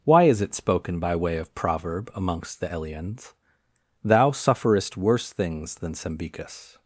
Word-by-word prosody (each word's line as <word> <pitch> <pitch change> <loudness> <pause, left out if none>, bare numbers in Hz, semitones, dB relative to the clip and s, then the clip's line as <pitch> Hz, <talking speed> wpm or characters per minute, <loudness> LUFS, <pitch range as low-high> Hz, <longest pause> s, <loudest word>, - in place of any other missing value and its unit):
Why 165 +4 +9
is 140 -11 +6
it 100 - -2
spoken 85 -1 -1
by 85 0 -1
way 85 -1 -1
of 80 - -8
proverb 85 +5 -3
amongst 90 -4 -5
the - - -5
Eleans," 80 +7 -9 0.7
Thou 110 +6 +6
sufferest 115 -9 +2
worse 115 +5 +1
things 80 -5 -4
than 85 -2 -8
Sambicus 80 -1 -10
90 Hz, 150 wpm, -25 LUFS, 85-110 Hz, 0.7 s, Why